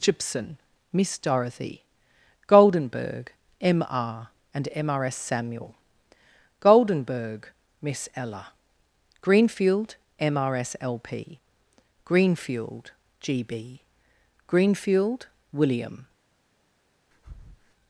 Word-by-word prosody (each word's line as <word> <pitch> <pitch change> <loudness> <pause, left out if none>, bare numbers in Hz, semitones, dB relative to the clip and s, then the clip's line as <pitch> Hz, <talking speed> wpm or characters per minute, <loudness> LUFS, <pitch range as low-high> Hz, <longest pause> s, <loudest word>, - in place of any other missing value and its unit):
GIBSON, 165 -4 -2 0.3
MISS 185 0 0
DOROTHY. 125 -1 -4 0.6
GOLDENBERG, 160 - +5 0.3
M 175 -3 +2
R. 115 -3 -6 0.2
AND 140 +1 -6
M 150 -1 -4
R 135 -2 -1
S. 130 0 -4
SAMUEL. 120 -2 -6 0.9
GOLDENBERG, 135 - +4 0.3
MISS 145 -4 -6
ELLA. 110 -7 -10 0.7
GREENFIELD, 200 0 +3 0.2
M 150 -1 +1
R 135 -1 -1
S. 125 0 -5
L 125 -2 -6
P - - -12 0.6
GREENFIELD, 140 -10 0 0.3
G 130 -4 -3
B 120 +3 -12 0.6
GREENFIELD, 195 +5 +1 0.2
WILLIAM. 130 -6 -2
140 Hz, 85 wpm, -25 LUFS, 120-185 Hz, 0.9 s, GOLDENBERG